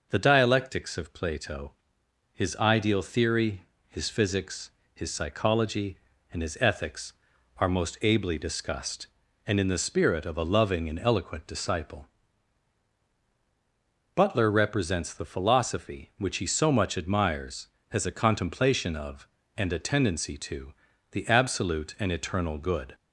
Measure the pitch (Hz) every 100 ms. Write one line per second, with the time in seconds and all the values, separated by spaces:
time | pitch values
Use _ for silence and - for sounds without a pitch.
0 | _ - 139 143 123 127 - - - -
1 | 76 - 90 76 - 71 71 _ _ _
2 | _ _ _ - 95 - 107 110 107 98
3 | 90 123 117 117 110 95 _ _ _ -
4 | - - 101 95 90 - - _ _ -
5 | 78 - 78 - 110 113 110 107 101 90
6 | _ _ _ 85 80 - 117 - 78 -
7 | - _ _ _ _ - 95 92 85 -
8 | 107 110 95 78 80 - - 71 - -
9 | - _ _ _ - 101 95 90 - 180
10 | 156 80 90 82 82 107 107 90 80 80
11 | 117 107 - 78 - 78 - 87 76 69
12 | 67 _ _ _ _ _ _ _ _ _
13 | _ _ _ _ _ _ _ _ _ _
14 | _ - 202 131 110 104 104 107 85 90
15 | 80 - 95 95 95 127 117 95 - 69
16 | 80 _ 95 - 92 - 156 123 92 -
17 | 82 104 98 73 67 - - _ _ 107
18 | 92 - 113 107 87 - 131 127 92 76
19 | 73 69 - _ _ - 95 85 - 143
20 | 123 80 - 73 - 73 67 - _ _
21 | _ 101 - 117 131 - 98 78 78 -
22 | 98 82 - 95 85 78 80 82 67 -
23 | _